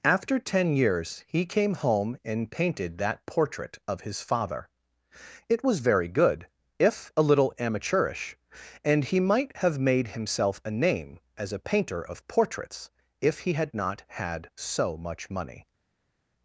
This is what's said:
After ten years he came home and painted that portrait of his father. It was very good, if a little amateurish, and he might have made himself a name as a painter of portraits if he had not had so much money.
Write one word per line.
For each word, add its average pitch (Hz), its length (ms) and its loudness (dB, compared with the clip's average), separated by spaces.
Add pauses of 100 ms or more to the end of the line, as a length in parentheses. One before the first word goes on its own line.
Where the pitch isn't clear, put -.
After 190 360 2
ten 180 340 2
years 101 540 2
he 175 180 0
came 208 300 0
home 113 480 0
and 110 260 -4
painted 95 480 -4
that 101 300 -4
portrait - 500 -4 (100)
of 95 140 -4
his 104 180 -8
father. 98 480 -4 (800)
It 226 160 0
was 247 140 2
very 107 300 4
good, 90 400 2 (320)
if - 360 2
a 156 60 4
little 143 380 6
amateurish, 117 760 -2 (480)
and 151 200 4
he 185 160 2
might 208 380 2
have 170 200 2
made 131 300 2
himself 104 580 -2
a 110 60 -6
name 107 480 -2 (180)
as 101 160 -6
a 95 60 -6
painter 185 420 -2
of - 260 -12
portraits - 640 -2 (320)
if 151 200 2
he 180 120 0
had 147 220 -2
not 98 320 -4
had 85 480 -8
so 92 420 -4
much 82 320 -8
money. 82 380 -8 (760)